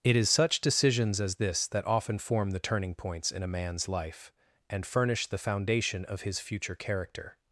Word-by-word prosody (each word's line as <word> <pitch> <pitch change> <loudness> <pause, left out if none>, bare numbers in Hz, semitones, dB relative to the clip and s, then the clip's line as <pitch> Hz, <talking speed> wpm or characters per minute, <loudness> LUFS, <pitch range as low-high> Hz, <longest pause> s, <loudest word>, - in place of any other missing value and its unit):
It 120 -1 +6
is 110 -4 +5
such 160 - +6
decisions 120 -7 +4
as 95 -3 -1
this 95 -5 +1
that 105 -1 -3
often 110 -1 0
form 105 -3 -1
the 95 - -4
turning 95 -2 -2
points 85 -2 -3
in 95 - -7
a - - -3
man's 90 -1 -4
life, 90 -4 -6 0.4
and 100 -2 -5
furnish 125 -3 +1
the 100 - -5
foundation 105 -2 0
of 95 -1 -8
his 100 -2 -3
future 100 -3 -6
character. 95 -1 -6
100 Hz, 190 wpm, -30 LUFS, 90-115 Hz, 0.4 s, It